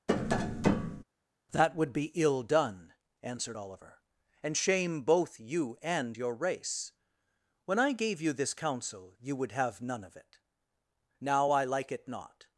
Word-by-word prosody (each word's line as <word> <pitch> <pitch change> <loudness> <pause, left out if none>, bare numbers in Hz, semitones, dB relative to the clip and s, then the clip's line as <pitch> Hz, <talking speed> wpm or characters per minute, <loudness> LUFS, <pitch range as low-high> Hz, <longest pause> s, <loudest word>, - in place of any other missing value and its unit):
"That 160 0 +5
would 160 -1 0
be 150 0 -2
ill 150 -6 +3
done," 115 - +1 0.3
answered 120 -2 -5
Oliver, 95 -3 -14 0.4
"and 150 +1 -2
shame 175 -3 +3
both 160 -1 +3
you 115 0 -3
and 155 -9 -1
your 120 0 -2
race. - - -2 0.7
When 190 +6 +2
I 275 +2 +5
gave 220 -7 -1
you 155 -2 +1
this 140 -1 0
counsel 120 - -5
you 140 +3 -5
would 130 -1 -3
have 125 -4 -1
none 125 -4 -5
of 90 - -19
it. - - -23 0.8
Now 140 0 +3
I 140 -1 +5
like 135 +1 -2
it - - -7
not. - - -12
140 Hz, 150 wpm, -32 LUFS, 120-160 Hz, 0.8 s, That